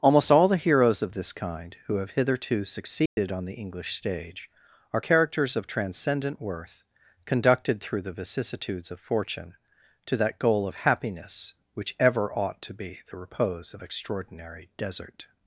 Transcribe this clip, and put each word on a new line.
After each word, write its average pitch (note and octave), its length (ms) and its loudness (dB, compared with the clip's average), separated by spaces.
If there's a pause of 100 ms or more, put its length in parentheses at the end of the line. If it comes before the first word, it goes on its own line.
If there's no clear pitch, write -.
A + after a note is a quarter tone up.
Almost C#3+ 280 6
all D#3+ 160 8
the G3 100 2
heroes B2+ 460 4
of F#2 80 -4
this F#2 200 -2
kind, E2+ 540 -8
who G#2 120 -2
have G2 140 -4
hitherto B2+ 520 0
succeeded - 680 0
on F#2 140 -4
the F#2+ 80 -6
English F2+ 400 -6
stage, E2+ 560 -6 (420)
are A2+ 100 0
characters D#3 580 2
of G#2 100 -2
transcendent C#3 760 -2
worth, F2 440 -8 (400)
conducted B2 560 4
through G2+ 220 -6
the F#2 100 -8
vicissitudes F#2+ 800 -2
of F2 80 -12
fortune, F2+ 560 -4 (500)
to C3 100 0
that G#2+ 220 0
goal G#2 300 2
of F2+ 80 -6
happiness, G2+ 800 -2 (180)
which - 260 -8
ever A#2+ 320 4
ought G2+ 300 -4
to G2+ 140 -10
be F#2 240 -10 (100)
the F#2 80 -12
repose F2+ 560 -4
of G2 80 -14
extraordinary E2 960 -8
desert. F#2+ 520 -8 (160)